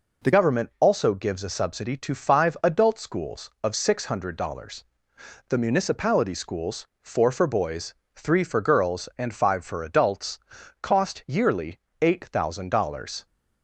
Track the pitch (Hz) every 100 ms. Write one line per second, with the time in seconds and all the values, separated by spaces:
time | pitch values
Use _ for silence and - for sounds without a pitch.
0 | _ _ 135 190 175 120 113 _ 185 202
1 | 123 98 107 92 95 - 92 - 107 139
2 | - 135 - 143 165 - 180 165 220 220
3 | - 95 71 - - _ 110 - - 202
4 | - 104 90 85 85 65 - - _ _
5 | _ _ - - _ 127 117 143 190 147
6 | 208 208 104 85 - 85 82 - - _
7 | - - 117 131 170 113 82 82 - _
8 | _ - - 175 180 117 101 135 90 90
9 | - - 123 104 104 95 - 90 80 156
10 | 117 98 - - _ - - _ - 196
11 | 190 - - 143 240 98 80 90 _ _
12 | 165 175 - 104 80 85 92 113 82 71
13 | 58 - _ _ _ _